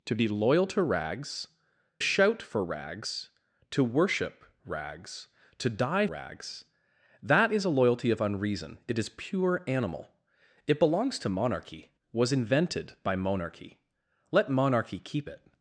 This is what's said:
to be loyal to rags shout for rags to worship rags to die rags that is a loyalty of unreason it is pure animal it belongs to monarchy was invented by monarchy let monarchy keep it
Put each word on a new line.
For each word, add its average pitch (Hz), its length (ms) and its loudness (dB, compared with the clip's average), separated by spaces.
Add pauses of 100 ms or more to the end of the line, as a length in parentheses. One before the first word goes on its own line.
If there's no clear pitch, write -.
to 117 100 0
be 110 120 2
loyal 120 400 2
to 196 140 -2
rags 98 640 -2 (540)
shout 208 420 2
for 104 200 -2
rags 80 680 -8 (400)
to 139 140 2
worship 120 600 0 (200)
rags 76 640 -10 (300)
to 123 100 -2
die 139 380 0
rags - 600 -12 (560)
that 185 300 4
is 202 140 0
a 185 40 2
loyalty 123 400 4
of 110 120 2
unreason 98 560 -2 (100)
it 110 100 0
is 110 120 -2
pure 180 580 -2
animal 120 480 -4 (500)
it 147 140 2
belongs 180 400 2
to 110 100 -2
monarchy 92 600 -4 (220)
was 120 180 4
invented 131 720 0
by 95 120 0
monarchy 95 680 -4 (500)
let 208 180 4
monarchy 131 480 2
keep - 320 -8
it - 140 -16 (200)